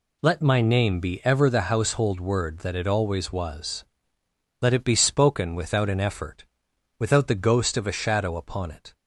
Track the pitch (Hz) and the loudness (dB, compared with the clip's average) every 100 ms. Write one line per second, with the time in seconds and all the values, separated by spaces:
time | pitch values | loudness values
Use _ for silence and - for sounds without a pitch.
0 | _ _ 147 175 147 127 113 123 113 90 | _ _ 0 2 2 4 4 4 2 0
1 | 90 90 123 135 139 117 90 113 110 - | -2 -2 0 4 4 2 0 -2 -2 0
2 | 107 92 90 98 82 80 92 90 95 104 | -2 -2 -2 -2 -4 -6 -6 -4 -2 0
3 | 107 98 87 92 85 76 - - _ _ | 0 -2 -4 -6 -6 -8 -10 -10 _ _
4 | _ _ _ _ _ _ 123 123 127 113 | _ _ _ _ _ _ 0 2 2 2
5 | - - 143 - 90 - 85 107 104 95 | 2 4 2 2 -6 -6 -2 -2 0 0
6 | 101 - 78 - - _ _ _ _ _ | -2 -4 -14 -14 -20 _ _ _ _ _
7 | 110 143 135 104 113 120 113 - 104 - | 2 2 2 0 2 2 2 -4 -6 -4
8 | - 107 95 85 - 101 87 76 - _ | -2 0 -2 -8 -8 -8 -8 -10 -20 _